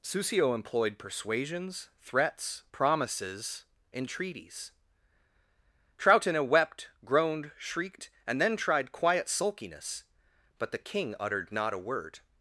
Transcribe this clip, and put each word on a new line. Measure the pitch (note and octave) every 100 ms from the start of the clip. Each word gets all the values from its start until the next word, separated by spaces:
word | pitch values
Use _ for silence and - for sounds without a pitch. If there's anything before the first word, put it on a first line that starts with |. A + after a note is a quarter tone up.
Soussio | - G3 G3+ G#3 C#3
employed | A#2 - A#2+ A2 G2+
persuasions, | G2+ - G#2 A2+ C#3+ F3 F#3 F3+ - _
threats, | - C3 D3+ - - - _
promises, | - C3+ D#3 B2 - F#2+ G2 A#2 - _ _ _
entreaties. | B2+ C3 - F#3 A2+ E2+ - - _ _ _ _ _ _ _ _ _ _ _ _ -
Troutina | G3 G#3+ F#3+ D#3+ C3
wept, | D#3+ D#3+ - - _
groaned, | A2 C#3+ D#3+ D#3 D3 -
shrieked, | - E3+ F#3+ - - _ -
and | B2+
then | G3 A3
tried | - D3+ B2+
quiet | - E3+ F3+ -
sulkiness; | - G3+ G3+ F#2+ D2+ - - _ _ _ _ _ _
but | A#2
the | A2+
king | - G3+ C#3+ G#2
uttered | G#2 G2+ E2+
not | G#2+ A2
a | G2
word. | F#2+ B2+ D#2+ - _ _